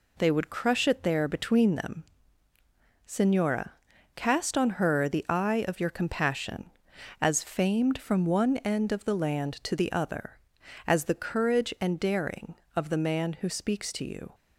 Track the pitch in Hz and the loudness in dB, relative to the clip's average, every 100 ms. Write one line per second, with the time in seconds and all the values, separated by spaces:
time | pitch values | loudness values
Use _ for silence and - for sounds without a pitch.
0 | _ - 170 151 - - 233 240 - - | _ 0 2 2 -2 -2 0 2 2 2
1 | 180 160 151 - - 233 226 156 - - | 2 0 0 -2 2 4 4 2 -4 -10
2 | - _ _ _ _ _ _ _ _ _ | -16 _ _ _ _ _ _ _ _ _
3 | - - 196 190 160 123 - _ _ - | -12 2 4 4 2 0 -4 _ _ -20
4 | _ - 233 285 - 285 254 190 180 143 | _ -4 0 0 0 0 0 2 2 2
5 | 143 156 - 175 202 226 196 180 170 - | 2 0 0 0 0 0 -2 -2 -4 -2
6 | 170 - 151 135 - - - _ _ - | -4 0 -2 -2 -8 -10 -14 _ _ -20
7 | - - 160 147 - - 190 214 254 262 | -20 0 0 0 -4 0 2 2 2 0
8 | - 196 170 180 240 269 208 214 214 208 | 0 2 4 2 2 0 0 0 0 -2
9 | - 202 156 147 143 - - 165 180 175 | -2 0 0 0 -4 -6 -6 -2 0 0
10 | 151 - - - _ _ - - - 165 | -2 -6 -10 -20 _ _ -20 -10 2 2
11 | 151 165 - 220 233 240 240 - 180 170 | 2 -2 -2 0 2 2 0 -4 -2 0
12 | 190 196 151 - - - _ - 151 160 | 0 0 -2 -8 -14 -18 _ -6 -2 -2
13 | 160 160 165 160 185 - - 202 - - | 0 0 -2 -4 -6 -4 -4 -4 -6 -8
14 | - - - - _ | -8 -10 -14 -18 _